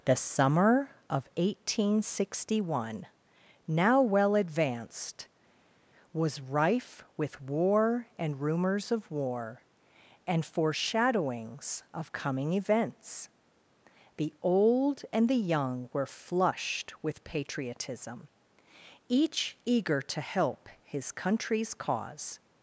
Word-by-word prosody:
The 130 - +6
Summer 180 - +4 0.2
of 135 -2 -1
eighteen 205 +3 +2
sixty 215 +1 -2
one, 130 - -3 0.6
now 205 +12 +6
well 200 -4 +5
advanced, 155 - -1 0.8
was 160 -2 -1
rife 150 - 0 0.2
with 150 -2 -4
war 205 - +2
and 150 -4 -4
rumors 185 +8 0
of 220 -6 -2
war, 125 -6 -5 0.7
and 165 -3 +1
foreshadowings 155 - 0
of 160 -2 -9
coming 140 +4 -2
events. 210 +3 -1 0.9
The 155 0 -3
old 235 +10 +4
and 225 +2 +4
the 255 -4 +3
young 130 -8 -1
were 140 -2 -1
flushed 180 +3 -1
with 155 -1 -5
patriotism, 140 -5 -7 0.8
each 290 +6 +2
eager 190 - +2
to - - -5
help - - -1 0.2
his 140 -3 -6
country's 220 +3 -1
cause. - - -5
170 Hz, 100 wpm, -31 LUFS, 145-220 Hz, 0.9 s, The